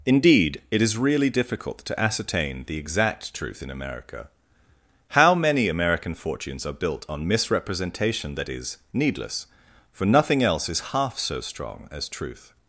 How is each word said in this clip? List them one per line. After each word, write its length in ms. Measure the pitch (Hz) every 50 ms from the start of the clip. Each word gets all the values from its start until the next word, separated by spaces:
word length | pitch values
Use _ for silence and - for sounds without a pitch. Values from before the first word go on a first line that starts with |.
| -
Indeed, 560 | 131 131 139 139 170 156 113 82 76 71 - _ _
it 100 | 110 107
is 160 | 113 110 107
really 320 | 113 127 139 147 143 139 135
difficult 560 | 117 123 120 - 110 - - - - - -
to 140 | - - -
ascertain 640 | 110 110 - - 107 - - 90 76 69 65 65 -
the 120 | - 80
exact 580 | 78 73 76 82 101 110 107 - - - - -
truth 280 | - - 57 - -
in 80 | 71 67
America. 580 | 65 67 67 67 62 60 - - - 57 57 - _ _ _ _ _ _ _ _ _ _ _ _ _ _ _ _
How 240 | - 147 156 170 180
many 340 | 175 160 156 147 135 113 92
American 460 | 80 82 87 85 85 80 - 87 80
fortunes 520 | - - 82 67 - - 69 67 67 -
are 60 | 76
built 320 | 73 - 90 85 71 67 - -
on 180 | 78 73 78 87
misrepresentation 1040 | 107 113 - - 110 90 - - 95 87 92 90 - - 107 113 113 - - 73 71
that 120 | 71 69 65
is 300 | 65 64 64 - - _ _ _ -
needless, 520 | 117 151 143 98 - 57 - - - - _ _ _ _ _ _ - _ _
for 140 | _ - 95
nothing 360 | 98 117 147 151 - 151 135
else 280 | 123 104 82 76 - -
is 240 | - - - - -
half 240 | 135 139 127 - -
so 240 | - - 71 64
strong 460 | - - - - 69 57 50 - - -
as 160 | 73 73 - -
truth. 460 | - - 80 65 64 - - - _ _ _